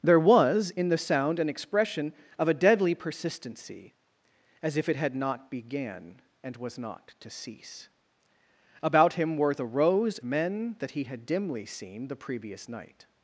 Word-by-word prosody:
There 170 -1 +8
was 210 +1 +6
in 180 -1 -2
the 165 - +3
sound 160 0 0
an 160 -2 +1
expression 165 -2 -2 0.3
of 160 - +1
a 165 - +5
deadly 185 +1 +5
persistency, 160 -8 -9 0.7
as 155 -1 -3
if 155 +2 -1
it 160 - +2
had 140 -2 -3
not 135 0 -4
began 115 - -9 0.2
and 130 -2 -11
was 120 0 -10
not 110 -5 -12
to - - -17
cease. - - -14 0.9
About 160 +1 +6
him 160 -2 -2
were 145 -1 +2
the 140 -3 -6
rows 175 - +2
men 185 - -3
that 135 -1 -7
he 140 -1 -5
had 125 -2 -12
dimly 160 - -4
seen 110 +4 -11
the 140 - -8
previous 110 -7 -10
night. - - -15
150 Hz, 165 wpm, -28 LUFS, 130-170 Hz, 0.9 s, There